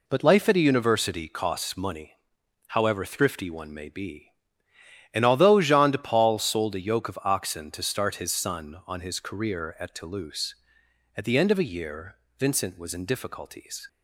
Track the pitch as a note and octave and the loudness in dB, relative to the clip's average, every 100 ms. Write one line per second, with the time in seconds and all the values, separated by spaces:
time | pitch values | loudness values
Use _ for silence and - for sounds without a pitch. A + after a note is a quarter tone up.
0 | _ C3+ D3+ G3+ - F#3 D3+ B2+ A#2 G#2+ | _ 2 6 6 6 4 6 4 4 2
1 | - E2+ D#2+ - F2+ D#2 - - F#2+ D#2+ | 0 -6 -10 -4 -4 -4 -6 -6 -6 -6
2 | D#2 _ _ _ _ _ _ A2+ A2 G2+ | -14 _ _ _ _ _ _ 0 2 0
3 | F2+ - C#3 - F2+ D#2+ D#2 D2+ D2+ F#2+ | -6 0 0 0 -10 -10 -12 -14 -12 -10
4 | G2 D2+ _ _ _ _ _ _ - - | -10 -12 _ _ _ _ _ _ -20 -20
5 | _ A2 A#2+ C3 F#3+ G#3 C#3+ C#3+ C#3+ C#3 | _ 2 4 6 8 6 6 6 4 2
6 | - A2+ A2+ G#2+ - A2 A2 G2 F#2 A2+ | 0 4 4 2 -2 0 -2 -2 -2 -2
7 | - F#2+ G2 G2 - E2+ D#2 - - - | -4 -6 -2 -2 -2 -10 -10 -8 -6 -2
8 | G2+ - F2+ - G2 E2+ D2+ D#2+ - F2+ | -2 -2 -6 -4 -4 -6 -10 -16 -10 -8
9 | F#2 F2 - G2 A2 F2 D#2+ - F2 - | -8 -8 -10 -6 -4 -4 -8 -10 -12 -12
10 | E2 G2 D#2 - - - _ _ _ _ | -10 -10 -10 -8 -10 -10 _ _ _ _
11 | _ - G2+ B2 G3 G3 C#3+ F2 D#2 D#2 | _ -8 0 2 4 2 0 -6 -8 -10
12 | F#2 _ _ _ C3+ C3+ F#2+ F2 E2+ F2 | -14 _ _ _ -2 0 -4 -8 -10 -8
13 | F#2 F2 - - D2 - - - - _ | -4 -4 -6 -12 -14 -16 -16 -16 -16 _